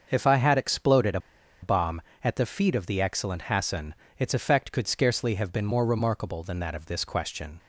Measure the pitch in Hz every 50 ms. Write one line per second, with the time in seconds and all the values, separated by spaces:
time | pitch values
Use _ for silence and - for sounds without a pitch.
0 | _ _ 139 127 - 139 135 131 117 147 143 135 - - - - _ 135 135 131
1 | 107 104 92 92 - _ _ _ _ _ _ _ - - 101 92 85 82 82 82
2 | - _ - _ - 120 - - 123 - - - 196 196 135 110 90 - 101 92
3 | 95 95 - - - 98 92 85 - - 107 98 - - - 82 76 76 - _
4 | _ _ _ _ 131 - - 123 - - 147 135 - - - 131 113 - - -
5 | 139 123 117 - - 120 107 92 107 92 90 107 101 104 117 120 120 117 120 113
6 | 117 117 107 - - 87 87 82 82 95 90 87 85 82 80 80 80 - 87 85
7 | - - - 85 78 - - - 80 73 76 85 _